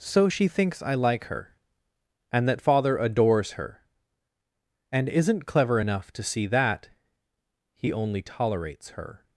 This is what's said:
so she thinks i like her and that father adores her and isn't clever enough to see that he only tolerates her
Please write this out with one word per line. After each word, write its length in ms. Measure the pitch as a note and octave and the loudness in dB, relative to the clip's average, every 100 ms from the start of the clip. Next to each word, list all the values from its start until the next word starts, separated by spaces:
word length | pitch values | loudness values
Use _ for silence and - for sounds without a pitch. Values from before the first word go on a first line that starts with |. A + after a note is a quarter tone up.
so 260 | - G3 G3 | 2 4 4
she 200 | - G3 | 2 0
thinks 340 | - F#3+ - | 0 -2 -2
i 140 | - | -4
like 300 | C3+ B2 A#2+ | 0 0 0
her 320 | - B1 - _ _ _ _ _ _ _ _ | -6 -10 -12 _ _ _ _ _ _ _ _
and 180 | A#2+ B2 | 0 0
that 120 | B2 | 0
father 400 | - C#3 C3+ C3 | 2 4 2 0
adores 540 | A#2 A2 A2+ A2 G2 | 0 4 4 4 0
her 340 | - B1+ - _ _ _ _ _ _ _ _ _ _ _ | -10 -12 -14 _ _ _ _ _ _ _ _ _ _ _
and 160 | C3 C3 | -4 0
isn't 380 | E3 E3 G#3+ C#3 | 0 2 0 0
clever 340 | D3+ B2 A#2 | 0 2 2
enough 340 | G#2+ G2 - | 0 -2 -6
to 100 | - | -10
see 240 | G2+ A#2 G2+ | -6 -4 0
that 420 | B2 A#2+ G2+ - _ _ _ _ _ _ _ _ | 0 0 -2 -10 _ _ _ _ _ _ _ _
he 180 | _ A#2+ | _ -4
only 300 | A2 A2 G2+ | -2 -4 -4
tolerates 680 | - - A#2 F#2+ D#2+ C#2+ - | -8 -4 -4 -2 -8 -12 -18
her 320 | - D#2+ - _ | -14 -16 -18 _